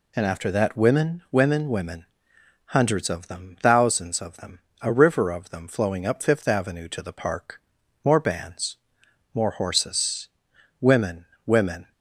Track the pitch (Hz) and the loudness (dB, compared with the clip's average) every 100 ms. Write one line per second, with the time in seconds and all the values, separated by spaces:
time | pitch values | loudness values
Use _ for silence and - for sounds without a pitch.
0 | _ - 101 95 104 98 107 - 113 143 | _ -2 -2 -2 -2 0 0 2 4 4
1 | 160 170 _ 131 135 151 151 107 85 82 | 0 -6 _ 2 2 0 -2 -4 -4 -10
2 | _ _ _ _ _ _ _ 139 117 98 | _ _ _ _ _ _ _ 0 2 0
3 | - 85 - 90 92 87 117 120 120 - | -4 -8 -10 -14 -16 0 4 6 4 0
4 | 87 87 87 - - 92 _ _ 120 117 | -4 -8 -10 -14 -18 -18 _ _ -2 6
5 | 160 151 92 87 - 82 85 - 104 95 | 6 6 -2 -4 -12 -16 -10 -2 -2 -2
6 | 95 - - 143 - 104 92 85 82 - | -4 -2 -2 0 0 -2 -4 -10 -10 -12
7 | 90 - 87 85 - - _ _ _ _ | -12 -8 -6 -6 -10 -20 _ _ _ _
8 | 143 156 113 85 87 - - - _ _ | 2 2 2 -4 -10 -12 -12 -12 _ _
9 | _ _ _ 113 110 - 90 - - - | _ _ _ -4 -4 -4 -2 -2 -2 -4
10 | - - - _ _ _ _ _ 127 131 | -6 -8 -14 _ _ _ _ _ 4 4
11 | 95 85 87 _ - 113 95 85 90 _ | 2 -8 -20 _ 2 2 2 -4 -18 _